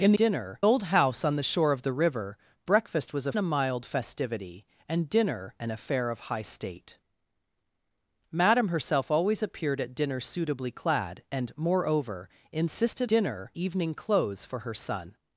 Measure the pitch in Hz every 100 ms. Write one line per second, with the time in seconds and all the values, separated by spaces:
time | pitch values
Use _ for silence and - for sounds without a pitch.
0 | 202 208 180 156 92 98 208 247 180 180
1 | 135 123 156 147 135 - 156 135 135 131
2 | 165 127 101 104 _ _ - 208 - 160
3 | - 143 131 214 180 147 135 127 - 135
4 | 117 - 123 113 92 90 _ _ - 165
5 | 151 220 214 107 95 _ 117 110 - 135
6 | 120 117 - 113 107 - 101 87 - -
7 | _ _ _ _ _ _ _ _ _ _
8 | _ _ _ 160 185 233 208 170 - 143
9 | - 156 190 214 208 - 151 135 123 127
10 | 143 131 - 180 156 131 127 - 170 139
11 | 90 - _ 135 123 - 165 185 156 156
12 | 117 92 90 _ _ 156 165 - 233 -
13 | 247 226 170 98 95 165 180 180 165 156
14 | - 202 113 98 - 123 120 110 - 101
15 | 87 _ _